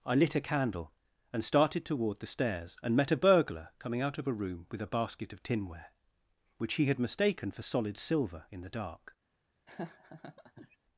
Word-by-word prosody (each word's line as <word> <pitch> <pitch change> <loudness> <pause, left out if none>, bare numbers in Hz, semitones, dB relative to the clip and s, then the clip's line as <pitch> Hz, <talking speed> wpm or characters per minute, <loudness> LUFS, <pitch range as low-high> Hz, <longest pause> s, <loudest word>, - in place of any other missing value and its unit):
I 125 - 0
lit 155 +2 +6
a 150 - +2
candle, 110 - -2 0.4
and 115 -2 -2
started 155 +3 +4
toward 115 - -2
the - - -8
stairs, 90 -10 -2
and 120 -1 +1
met 140 +4 +4
a 160 - +5
burglar 165 - +5
coming 120 0 -4
out 140 +1 -2
of 150 -2 -6
a 135 - +1
room 90 -5 -6
with 110 - -7
a 105 - -5
basket 115 -2 -3
of 95 - -19
tinware, 95 -9 -5 0.7
which 115 - -2
he 150 - +4
had 135 -2 +1
mistaken 170 - +1
for - - -10
solid 105 -6 -2
silver 115 - -1
in 90 -3 -12
the 95 - -12
dark. - - -9
120 Hz, 180 wpm, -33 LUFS, 100-145 Hz, 0.7 s, lit